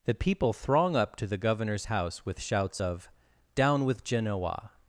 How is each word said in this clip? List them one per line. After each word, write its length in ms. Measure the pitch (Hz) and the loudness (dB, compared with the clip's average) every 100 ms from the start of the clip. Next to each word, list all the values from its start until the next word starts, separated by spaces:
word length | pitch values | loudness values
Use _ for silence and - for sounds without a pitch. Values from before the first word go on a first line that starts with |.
The 80 | - | -2
people 380 | 117 185 196 123 | 0 0 2 0
throng 420 | 113 - 143 180 | 0 2 2 4
up 200 | 147 104 - | 2 0 -2
to 100 | 101 | -6
the 100 | 98 | 0
governor's 500 | 110 110 110 104 - | 0 0 0 -4 -2
house 380 | 107 85 - | -2 -2 -4
with 160 | - - | -8 -8
shouts 420 | - 104 98 - | -2 0 0 -2
of 300 | 92 87 - - _ _ _ | -4 -4 -10 -20 _ _ _
"Down 300 | - 139 143 | 0 2 4
with 180 | 135 120 | 2 -2
Genoa!" 680 | - 117 110 101 87 - 104 _ | -2 -2 0 -2 -2 -4 -10 _